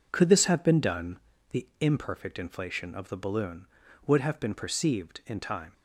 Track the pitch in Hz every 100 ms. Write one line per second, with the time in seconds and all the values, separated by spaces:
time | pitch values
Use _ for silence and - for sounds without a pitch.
0 | _ - 175 190 - 170 - 160 107 87
1 | 87 90 _ _ _ 127 - _ 151 147
2 | - 92 92 - 87 - 90 - 87 98
3 | 95 98 101 107 95 85 98 _ _ -
4 | - 143 143 - 113 98 90 - 160 110
5 | 82 - - 104 - 98 80 _